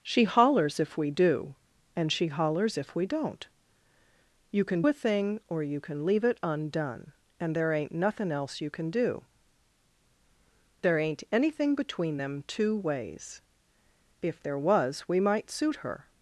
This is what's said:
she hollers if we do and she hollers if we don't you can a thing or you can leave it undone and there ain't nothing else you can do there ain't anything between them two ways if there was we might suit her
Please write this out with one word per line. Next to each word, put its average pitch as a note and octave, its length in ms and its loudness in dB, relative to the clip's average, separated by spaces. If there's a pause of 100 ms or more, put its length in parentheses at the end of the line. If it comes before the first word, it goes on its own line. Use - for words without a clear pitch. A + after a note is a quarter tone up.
she - 200 4
hollers A3 560 6
if - 180 -2
we D3 140 0
do D3 440 2 (380)
and E3 160 0
she E3+ 180 0
hollers D#3+ 500 0
if C#3+ 180 -8
we F3 100 0
don't C4 420 -6 (1000)
you G3+ 140 2
can F#3 220 0
a D4 80 4
thing G#3 540 -2
or D#3+ 140 -4
you D3 160 -4
can D3 280 -6
leave G#3 180 2
it A#3+ 180 0
undone D3+ 720 -4 (260)
and E3 160 -2
there D#3+ 200 0
ain't D3+ 180 -2
nothing F#3+ 400 -2
else C#3+ 300 -6
you D3+ 80 -4
can E3 200 -6
do A3 340 -2 (1600)
there E3 180 4
ain't D#3 320 -2
anything C#4+ 440 2
between E3 460 -2
them C#3 300 -4
two G#3+ 300 0
ways C3+ 640 -6 (800)
if E3+ 220 -6
there C#3+ 160 -4
was D3+ 500 2
we F#3 100 2
might G3+ 300 0
suit D4+ 280 -2
her - 280 -10 (160)